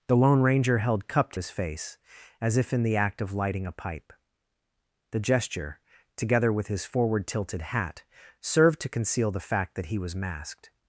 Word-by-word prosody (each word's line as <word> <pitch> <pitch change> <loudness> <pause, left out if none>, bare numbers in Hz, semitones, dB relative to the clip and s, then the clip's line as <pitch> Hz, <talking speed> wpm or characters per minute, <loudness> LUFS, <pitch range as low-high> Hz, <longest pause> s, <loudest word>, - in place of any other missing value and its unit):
The 125 - +5
Lone 135 +2 +7
Ranger 130 -2 +4
held 110 -2 0
cupped - - +1
his 90 -1 -6
face, 80 -5 -6 0.4
as 115 +1 +1
if 130 +1 +1
in 125 -2 +2
the 110 -1 +2
act 105 +1 0
of 100 -2 -5
lighting 100 -1 -2
a 90 - -6
pipe. 85 - -10 1.0
The 110 - -1
gesture, 120 +2 -1 0.4
together 120 0 +3
with 105 -1 -2
his 100 -4 -4
forward 110 -6 0
tilted 95 -5 -4
hat, 80 - -4 0.4
served 160 0 +5
to 135 - -4
conceal 115 -1 0
the 100 - -5
fact 95 0 -3
that 95 -3 -6
he 110 - -3
was 90 -2 -6
masked. 90 -5 -8
110 Hz, 180 wpm, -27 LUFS, 95-120 Hz, 1.0 s, Lone